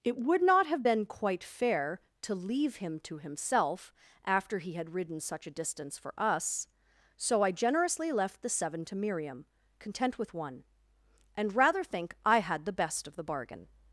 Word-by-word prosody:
It 240 +1 0
would 330 +10 +3
not 375 +1 +8
have 305 -4 -1
been 230 -4 +4
quite 195 -3 -2
fair 185 -8 -1 0.2
to 210 - -3
leave 240 +9 -1
him 165 -5 -6
to 160 - -10
himself 165 - -1 0.3
after 195 +1 +1
he 180 0 -8
had 165 -1 -7
ridden 175 -3 -4
such 160 +1 -6
a - - -9
distance 150 -2 -5
for - - -11
us; - - +1 0.5
so 220 -4 +3
I 195 - +5
generously 320 - +2
left 195 -2 -1
the 245 - -4
seven 165 -6 -1
to 195 - -10
Miriam, 160 -10 -4 0.3
content 250 +4 -2
with 225 -4 -5
one, 150 -7 -8 0.7
and 210 -1 -2
rather 315 +9 +6
think 175 - -6
I 225 +2 +8
had 165 -7 -2
the 205 - -3
best 165 -4 -1
of 145 - -15
the 170 - -8
bargain. 145 -6 -7
195 Hz, 180 wpm, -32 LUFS, 165-240 Hz, 0.7 s, not